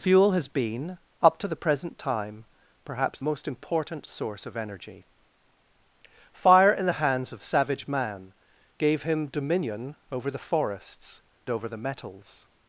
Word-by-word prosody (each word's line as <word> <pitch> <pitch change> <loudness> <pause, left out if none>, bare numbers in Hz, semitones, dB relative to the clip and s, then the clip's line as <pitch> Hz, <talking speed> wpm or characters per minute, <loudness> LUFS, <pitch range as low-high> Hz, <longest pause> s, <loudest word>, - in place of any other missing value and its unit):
Fuel 190 +2 +7
has 180 -7 0
been, 135 +6 -3 0.2
up 165 - +8
to 200 - -4
the - - -4
present 155 0 -1
time, 110 -4 -4 0.4
perhaps - - -2
most 150 0 -2
important 155 +4 -4
source 105 -3 -5
of - - -11
energy. 105 -5 -9 1.3
Fire 185 +2 +8
in 190 - -2
the 175 - +3
hands 130 -4 0
of 115 -4 -10
savage 140 0 +1
man 105 -9 -4 0.5
gave 150 -1 +2
him 155 -2 -1
dominion 140 - -2 0.2
over 135 +1 -4
the - - -6
forests 125 - -3 0.3
over 115 -1 -2
the 110 - -9
metals. 110 -6 -9
140 Hz, 140 wpm, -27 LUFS, 115-160 Hz, 1.3 s, up